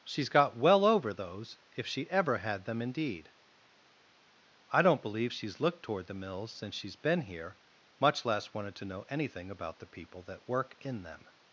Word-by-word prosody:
"She's 145 -5 -3
got 140 -4 +6
well 190 +10 +8
over 210 - +5
those 100 +3 -10 0.2
if - - -5
she 135 +4 -4
ever 165 -10 +3
had 105 -3 -4
them, 115 0 -4
indeed. 125 - -4 1.4
I - - +7
don't - - +6
believe 110 +3 -3
she's 110 -1 -7
looked 170 +2 +1
toward 95 -5 -5
the 105 - -10
mills 95 +3 -8
since 105 -2 -9
she's 100 - -7
been 165 +3 +2
here 85 -7 -11 0.4
much - - +4
less 105 -3 -1
wanted 100 -3 -7
to - - -10
know 100 +1 -9
anything 130 - -4
about 80 -4 -9
the - - -15
people 90 +1 -16
that 95 +2 -14
work 130 +2 -2
in 120 -8 -6
them!" 80 -2 -16
110 Hz, 185 wpm, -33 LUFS, 95-135 Hz, 1.4 s, well